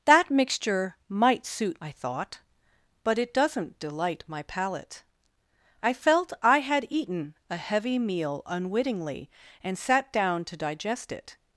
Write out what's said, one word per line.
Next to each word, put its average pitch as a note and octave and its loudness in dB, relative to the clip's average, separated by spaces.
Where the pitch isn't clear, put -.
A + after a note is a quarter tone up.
That D#4 8
mixture G#3 0
might A3 2
suit - -4
I D#3 -10
thought, C3 -8
but A3 2
it A#3+ -2
doesn't C4 0
delight D#3 -4
my D3+ -10
palate. F#3 -6
I A#3 0
felt D#4+ 4
I B3+ 6
had C#4 0
eaten F3 -4
a F3 -4
heavy G#3+ 0
meal E3+ -2
unwittingly, F3+ -4
and F#3 -4
sat C4 2
down F3 0
to E3+ -14
digest D#3 -6
it. - -14